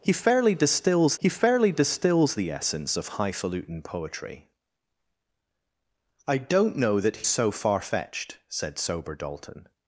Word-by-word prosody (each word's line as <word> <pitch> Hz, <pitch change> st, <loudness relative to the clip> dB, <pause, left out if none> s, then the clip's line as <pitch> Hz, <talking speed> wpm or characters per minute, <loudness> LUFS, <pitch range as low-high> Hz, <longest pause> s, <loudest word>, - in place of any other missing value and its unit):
He 195 Hz, -, +2 dB
fairly 225 Hz, +3 st, +3 dB
distills 150 Hz, +1 st, +3 dB
he 190 Hz, -, +2 dB
fairly 225 Hz, +3 st, +3 dB
distills 150 Hz, +1 st, +2 dB
the 95 Hz, -6 st, -3 dB
essence 70 Hz, 0 st, -2 dB
of -, -, -7 dB
highfalutin 90 Hz, -4 st, -5 dB
poetry." 85 Hz, -3 st, -10 dB, 1.8 s
"I 140 Hz, -, +2 dB
don't 185 Hz, +11 st, +1 dB
know 105 Hz, -6 st, +2 dB
that 110 Hz, +1 st, -1 dB
so 110 Hz, -3 st, +2 dB
far 100 Hz, -2 st, 0 dB
fetched," -, -, -6 dB
said -, -, -6 dB
sober 80 Hz, -2 st, -4 dB
Dalton. 70 Hz, 0 st, -12 dB
135 Hz, 130 wpm, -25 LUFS, -, 1.8 s, fairly